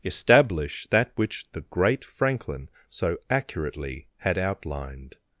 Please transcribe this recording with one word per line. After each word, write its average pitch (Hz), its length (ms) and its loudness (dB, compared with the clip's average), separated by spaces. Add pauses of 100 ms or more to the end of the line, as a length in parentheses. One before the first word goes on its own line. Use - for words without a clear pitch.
establish 95 840 2
that 113 280 2
which - 360 -2
the 85 100 -8
great 104 420 0
Franklin 120 680 -4 (200)
so 87 300 -2 (100)
accurately 73 800 -4 (100)
had 90 180 0
outlined. 71 840 -6 (240)